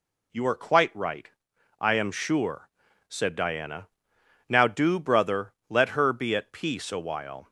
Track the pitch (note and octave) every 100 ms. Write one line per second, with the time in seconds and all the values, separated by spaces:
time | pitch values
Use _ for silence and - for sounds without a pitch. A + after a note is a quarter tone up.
0 | _ _ _ A2+ B2+ A2+ - E3 E3 G2+
1 | F2+ D2+ - _ _ _ _ _ G#2+ A2
2 | G#2 - - D#3 G2+ D2 - _ _ _
3 | _ - G2 E2 F2 D#2+ D2+ D#2 G2 _
4 | _ _ _ _ _ B2 A#2+ G2+ D#3 F#3
5 | D3 A#2 G2+ G2 G2+ _ _ A2 C3 D3
6 | C#3 A#2+ A#2+ G#2 - - E3 A#2+ - G2
7 | E2 D2+ C#2 C2+ -